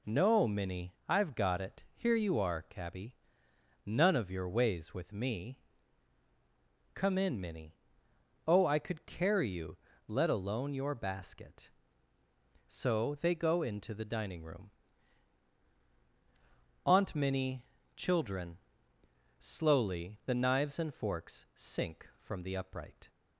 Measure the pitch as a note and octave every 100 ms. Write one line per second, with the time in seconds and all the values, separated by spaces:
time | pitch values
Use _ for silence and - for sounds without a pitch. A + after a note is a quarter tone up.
0 | - A#2+ G3 A3+ A#2+ G2+ G2 F2+ F2+ _
1 | - F3+ F3+ B2+ F#2+ F2+ F#2+ - - -
2 | A#3 A3+ G#3 B2+ F#2 E2 - - F2 F#2
3 | A2+ - _ _ _ _ _ _ - A2+
4 | F3+ D3 F#2 F#2 F#2 G#2 B2 F2 D#2 F#2
5 | - G#2 C3 G2 G2+ C3 _ _ _ _
6 | _ _ _ _ _ _ _ _ _ -
7 | G3 F#3+ F#3+ A2+ F2+ D#2+ D#2 _ _ _
8 | _ _ _ _ - F3+ E3 D3 - E3
9 | - - F#3 G#3 A#2+ F2 D#2+ - _ -
10 | - A2 D#3+ A2 F#2+ A2 C#3+ C3+ C#3 B2+
11 | G2 F#2+ F#2 - - - - _ _ _
12 | _ _ _ _ _ _ _ - B2+ A2
13 | A#2+ D3 F3 E3+ D#3+ F3 C#3 G#2 - G#2
14 | G#2+ A2+ G2+ F2 D#2+ E2+ F#2+ _ _ _
15 | _ _ _ _ _ _ _ _ _ _
16 | _ _ _ _ - - _ _ - F#3
17 | G3+ D3+ C#3 C3+ C3 C3 - _ _ -
18 | - F3 A2+ F#2+ F2 E2+ _ _ _ _
19 | _ _ _ _ - - D#3 C#3+ G#2 F2
20 | F2 G#2 - B2 B2+ C3 D3 D#3 D#3+ -
21 | G#2+ E2+ - - - - - - F#2+ D#2+
22 | - _ - F#2+ F2+ F#2+ F#2 F2+ D2 -
23 | - _ _